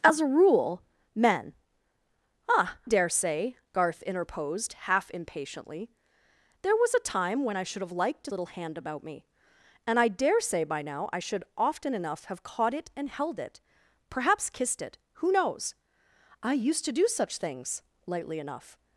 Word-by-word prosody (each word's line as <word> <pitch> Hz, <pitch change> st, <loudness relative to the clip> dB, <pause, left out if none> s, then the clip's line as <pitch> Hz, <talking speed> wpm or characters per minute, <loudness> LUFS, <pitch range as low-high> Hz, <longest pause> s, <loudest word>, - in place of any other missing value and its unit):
As 315 Hz, -, +9 dB
a 315 Hz, -, +4 dB
rule, 375 Hz, -, +6 dB, 0.3 s
men" 235 Hz, +1 st, +3 dB, 1.0 s
"Ah, 465 Hz, -1 st, +4 dB
dare 200 Hz, -8 st, +4 dB
say," 180 Hz, +10 st, +1 dB, 0.2 s
Garth 175 Hz, -3 st, +1 dB
interposed 180 Hz, +1 st, -4 dB
half 190 Hz, 0 st, +1 dB
impatiently. 165 Hz, +5 st, -10 dB, 0.7 s
"There 415 Hz, +3 st, +5 dB
was 480 Hz, +2 st, +4 dB
a 480 Hz, -, +1 dB
time 190 Hz, +8 st, 0 dB
when 215 Hz, -5 st, -1 dB
I 185 Hz, -, -1 dB
should 195 Hz, +2 st, -6 dB
have 180 Hz, -1 st, -3 dB
liked 270 Hz, -, -1 dB
a -, -, -8 dB
little 180 Hz, -3 st, -4 dB
hand 165 Hz, -2 st, -9 dB
about 150 Hz, -3 st, -8 dB
me. 155 Hz, -2 st, -13 dB, 0.6 s
And 230 Hz, +1 st, +4 dB
I 235 Hz, -, +7 dB
dare 280 Hz, -, +3 dB
say 180 Hz, -, +1 dB
by 155 Hz, -1 st, -3 dB
now 145 Hz, -1 st, -6 dB
I 175 Hz, -, -2 dB
should 195 Hz, +1 st, -4 dB
often 295 Hz, -3 st, 0 dB
enough 160 Hz, -7 st, -5 dB
have 190 Hz, -1 st, -10 dB
caught 230 Hz, +2 st, 0 dB
it 310 Hz, +3 st, -7 dB
and 280 Hz, 0 st, -5 dB
held 290 Hz, +6 st, -4 dB
it, -, -, -9 dB, 0.5 s
perhaps 390 Hz, +11 st, +3 dB
kissed 250 Hz, -1 st, -1 dB
it -, -, -10 dB, 0.2 s
who 345 Hz, -, +2 dB
knows? 380 Hz, -1 st, +1 dB, 0.7 s
I 255 Hz, +5 st, +1 dB
used 305 Hz, +4 st, +1 dB
to 300 Hz, -, -1 dB
do 355 Hz, +9 st, +5 dB
such 460 Hz, 0 st, 0 dB
things, 130 Hz, -4 st, -5 dB, 0.2 s
lightly 165 Hz, -3 st, -5 dB
enough. 145 Hz, -1 st, -12 dB
215 Hz, 170 wpm, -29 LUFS, -, 1.0 s, As